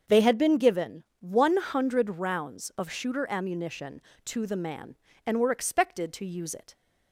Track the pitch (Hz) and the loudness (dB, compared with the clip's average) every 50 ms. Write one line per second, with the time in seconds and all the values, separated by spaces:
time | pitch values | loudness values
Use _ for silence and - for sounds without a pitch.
0 | _ - 208 220 214 240 233 220 302 311 311 254 247 247 190 180 165 120 95 165 | _ 6 6 8 8 6 4 6 4 4 4 6 6 4 4 4 -4 -4 -8 -16
1 | - _ _ _ - 180 190 233 277 311 359 392 349 - - 269 262 262 233 254 | -20 _ _ _ -12 0 2 4 4 4 4 2 0 -2 -2 0 0 2 0 0
2 | 233 202 185 165 185 185 185 170 151 143 - - - - _ - 185 165 - - | 0 0 -4 -4 -4 -2 -2 -4 -6 -8 -12 -14 -16 -12 _ -8 -8 -6 -8 -8
3 | - 247 247 277 277 - - 185 190 190 175 175 170 160 - - 143 139 139 - | -6 -4 -4 -4 -4 -4 -4 -4 -4 -4 -4 -4 -6 -8 -8 -10 -12 -12 -14 -16
4 | _ _ _ _ _ - - 240 220 196 202 185 170 160 147 - - - - _ | _ _ _ _ _ -8 -6 -6 -4 -4 -4 -4 -4 -6 -8 -10 -12 -16 -18 _
5 | _ _ _ _ _ 233 220 233 233 254 240 - - - - - 370 359 _ 185 | _ _ _ _ _ -2 0 2 2 2 0 -2 -4 -2 2 2 2 2 _ -6
6 | 170 165 - - 196 185 175 180 170 156 - - _ - - _ _ _ _ _ | -6 -6 -6 -10 -10 -8 -6 -8 -8 -8 -10 -12 _ -20 -20 _ _ _ _ _
7 | _ _ | _ _